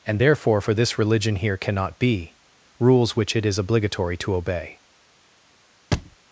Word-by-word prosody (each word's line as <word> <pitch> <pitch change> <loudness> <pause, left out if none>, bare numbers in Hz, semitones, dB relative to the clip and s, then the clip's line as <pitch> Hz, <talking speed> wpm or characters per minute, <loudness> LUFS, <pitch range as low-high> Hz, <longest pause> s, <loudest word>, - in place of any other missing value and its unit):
And 110 -2 -2
therefore 120 -6 +4
for 105 +3 0
this 115 +1 +1
religion 110 -1 +1
here 95 0 -2
cannot 95 -1 -4
be 105 -10 -1 0.4
rules 120 -2 +5
which 110 -3 0
it 115 -1 0
is 105 -1 +1
obligatory 105 -4 -1
to 95 +2 -3
obey. 90 -2 -6
110 Hz, 145 wpm, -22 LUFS, 95-115 Hz, 0.4 s, rules